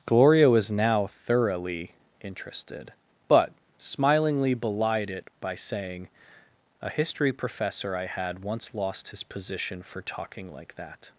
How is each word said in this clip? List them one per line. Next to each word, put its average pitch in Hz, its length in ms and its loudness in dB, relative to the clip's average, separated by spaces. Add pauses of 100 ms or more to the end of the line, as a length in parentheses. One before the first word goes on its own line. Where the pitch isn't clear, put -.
Gloria 143 420 8
was 110 220 4
now 107 340 2
thoroughly 90 880 -2 (280)
interested, - 720 -12 (340)
but 123 260 6 (240)
smilingly 143 760 2
belied 110 560 -2
it 92 180 -10 (100)
by 92 180 -6
saying, 92 520 -8 (760)
"A - 80 -6
history 151 460 -2
professor 101 640 -4
I 92 100 -4
had 92 340 -6
once 107 360 -6
lost 95 340 -4
his - 160 -4
position 92 600 -8
for - 180 -12
talking 95 500 -12
like 78 240 -16
that." 78 440 -16